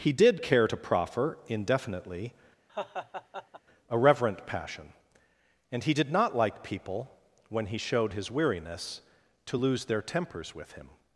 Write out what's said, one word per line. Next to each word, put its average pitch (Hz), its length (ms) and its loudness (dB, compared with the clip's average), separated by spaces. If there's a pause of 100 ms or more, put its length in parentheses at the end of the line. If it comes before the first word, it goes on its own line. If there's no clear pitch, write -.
He 147 120 2
did 190 280 8
care 120 260 6
to - 120 0
proffer, 117 600 -2 (100)
indefinitely, 104 840 -4 (1600)
a 117 80 0
reverent 120 480 4
passion, 80 480 -10 (760)
and 120 140 -4
he 156 100 2
did 143 160 2
not 190 280 0
like 110 260 0
people, 101 480 -8 (380)
when 110 160 -2
he 107 120 -6
showed 110 360 0
his 95 180 -8
weariness, 95 720 -4 (460)
to 135 100 -4
lose 127 300 0
their 107 160 -2
tempers - 520 -6
with - 200 -16
him. 69 160 -18 (260)